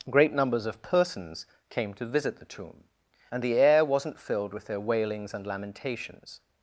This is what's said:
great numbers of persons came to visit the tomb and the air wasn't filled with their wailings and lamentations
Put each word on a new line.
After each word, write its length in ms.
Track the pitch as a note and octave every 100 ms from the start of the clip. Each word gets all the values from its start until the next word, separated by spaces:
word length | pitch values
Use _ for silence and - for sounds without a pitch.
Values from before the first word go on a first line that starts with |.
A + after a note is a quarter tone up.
| -
great 240 | C3+ D#3
numbers 320 | C#3 C3+ A#2+
of 160 | G#2+ -
persons 640 | - F3+ F3+ - E2+ E2 - _ _
came 240 | - G#2
to 120 | G2
visit 340 | A#2 C#3 C3+ -
the 60 |
tomb 400 | - - F2 - _ _ _ _ _
and 120 | B2
the 120 | B2
air 280 | A#2 C#3+ D#3
wasn't 360 | D#3 C#3 D#3 -
filled 340 | - A2 G2+
with 120 | G2+
their 140 | - G2+
wailings 540 | G#2+ A2+ G#2+ G#2+ G#2
and 120 | G#2+
lamentations 920 | G2 G2 G2+ G2+ C3 A#2+ - - - - _ _